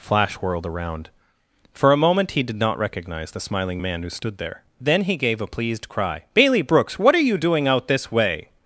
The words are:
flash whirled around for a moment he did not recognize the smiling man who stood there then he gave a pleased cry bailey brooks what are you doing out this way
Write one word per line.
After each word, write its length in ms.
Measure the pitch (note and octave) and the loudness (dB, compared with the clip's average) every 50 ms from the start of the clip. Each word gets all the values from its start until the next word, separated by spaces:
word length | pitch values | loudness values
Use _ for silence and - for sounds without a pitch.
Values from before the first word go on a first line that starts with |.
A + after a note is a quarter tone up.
flash 320 | - - G#2+ G#2 G2+ - - | 0 2 2 2 2 0 -2
whirled 300 | - - F#2 F2+ E2+ E2 | -6 -4 -4 -4 -4 -4
around 440 | E2+ E2 E2+ E2+ E2+ E2 D#2 D#2 - _ _ _ _ _ _ _ _ _ _ _ _ | -6 -8 -6 -6 -6 -8 -8 -10 -14 _ _ _ _ _ _ _ _ _ _ _ _
for 200 | _ - - C#3 | _ 2 4 4
a 60 | C#3+ | 6
moment 340 | D3 D3+ E3+ F3+ G3 G3 F3 | 6 4 4 4 2 0 -2
he 120 | - D3 B2+ | -2 -2 -2
did 140 | A#2+ A2 | -2 -2
not 200 | G#2 A2+ A2 F2 | 0 0 0 0
recognize 540 | - G#2+ G2 - G2 F2 F2+ E2+ D#2+ D#2+ - | -2 -4 -4 -4 -8 -10 -8 -8 -8 -8 -8
the 80 | - F#2+ | -10 -12
smiling 400 | - - G#2+ F#2+ F#2+ F#2 F2+ F2+ | -8 -4 -4 -2 -2 -2 -4 -4
man 200 | F2+ F#2 F2 E2+ | -4 -4 -4 -6
who 80 | F2 F2 | -6 -8
stood 280 | - - - A#2 G2+ - | -8 -6 -8 -8 -6 -6
there 240 | E2+ E2 - - _ _ _ _ | -10 -10 -10 -12 _ _ _ _
then 240 | B2+ C#3+ D#3 G3 G3 | -2 0 0 2 2
he 120 | F3+ F#3+ | -2 -2
gave 260 | C3+ B2+ A#2 A2+ G#2+ | 0 0 -2 0 -2
a 60 | G#2+ - | -4 -8
pleased 400 | - - A#2 A#2 A2+ G#2+ - - | -6 -4 -4 -4 -4 -6 -8 -8
cry 360 | - - G2 F2 D#2 D2+ _ _ _ | -4 -4 -4 -4 -4 -8 _ _ _
bailey 280 | A3 C4+ C#4 C4 G#3+ | 4 4 4 4 0
brooks 360 | D3+ - D#3+ C#3+ A2 - - - | 2 4 4 4 4 2 -4 2
what 180 | F#3+ C4 D#4+ | 2 4 4
are 40 | F4 | 4
you 160 | D4+ B3+ G#3+ | 2 2 0
doing 320 | D#3+ D3+ F3 E3+ D3+ C#3+ C3+ | 0 0 0 0 2 2 2
out 200 | C3+ B2 - - | 0 0 0 0
this 220 | C#3 C3 - - | -2 -2 -2 0
way 380 | A2 A#2 A2 F#2+ E2 D#2 - _ _ _ _ | 0 2 2 2 0 -4 -8 _ _ _ _